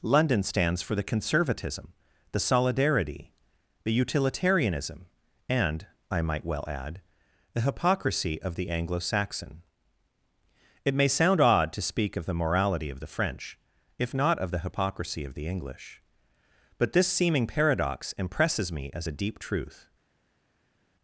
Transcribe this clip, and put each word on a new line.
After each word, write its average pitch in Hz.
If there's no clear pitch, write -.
London 139
stands 87
for -
the 98
conservatism, 110
the 104
solidarity, 127
the 113
utilitarianism, 127
and, 82
I 87
might 78
well 78
add, 76
the 117
hypocrisy 131
of 87
the 85
Anglo 85
Saxon. 90
It 139
may 143
sound 175
odd 98
to -
speak -
of 85
the 92
morality 85
of 67
the 67
French, -
if 123
not 139
of 90
the 82
hypocrisy 87
of 67
the 73
English; 78
but 120
this 180
seeming 160
paradox 107
impresses 95
me 69
as 82
a 78
deep 101
truth. -